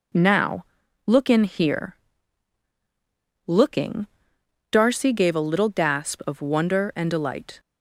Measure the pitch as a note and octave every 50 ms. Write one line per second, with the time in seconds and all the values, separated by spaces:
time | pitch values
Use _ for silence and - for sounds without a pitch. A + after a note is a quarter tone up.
0 | _ _ - F3 F3 G3 G3+ E3+ - - - F#3 - _ _ _ _ _ _ _
1 | _ - A3 C#4 C4+ - A#3+ A3 G#3+ F#3 - - E3+ D3 - - - F#3 - _
2 | _ _ _ _ _ _ _ _ _ _ _ _ _ _ _ _ _ _ _ _
3 | _ _ _ _ _ _ _ _ _ - E3+ F#3+ C4+ - - - - - - -
4 | G#3 _ _ _ _ _ _ _ _ _ _ _ _ _ - G#3+ A3 A#3+ A#3+ -
5 | - C4+ A#3+ G#3 F#3 F3 E3 D#3+ D3+ D#3 D#3+ F3 G#3 A3 F#3+ - E3 D3+ C#3 C#3+
6 | D3 - - - - - C#3+ - D3+ C#3+ D3+ D3+ E3 F3+ F#3+ F#3+ G3+ G#3 - E3+
7 | E3+ E3 E3+ D#3+ D3+ C3+ - - - - - - _ _ _ _